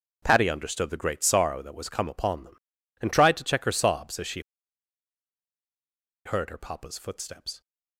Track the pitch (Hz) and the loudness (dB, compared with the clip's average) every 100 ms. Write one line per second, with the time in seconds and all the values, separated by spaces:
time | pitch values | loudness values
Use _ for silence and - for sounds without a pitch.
0 | _ _ - 113 98 78 - - 82 82 | _ _ 4 6 6 0 -4 -4 -2 -2
1 | 85 73 - 101 80 67 69 80 82 - | -2 0 4 4 4 0 -10 -12 -6 -2
2 | 87 - 104 80 - - _ _ _ _ | -2 0 -2 -2 -8 -20 _ _ _ _
3 | 110 - 156 165 - 135 - - 113 76 | 0 6 6 4 -2 -2 0 2 2 2
4 | 78 - - 90 - _ _ _ _ _ | -6 -8 -8 -8 -12 _ _ _ _ _
5 | _ _ _ _ _ _ _ _ _ _ | _ _ _ _ _ _ _ _ _ _
6 | _ _ - 101 80 80 - 78 78 - | _ _ -4 -4 -4 -10 -12 -12 -12 -12
7 | - - - 82 - - _ _ _ | -12 -10 -12 -12 -12 -14 _ _ _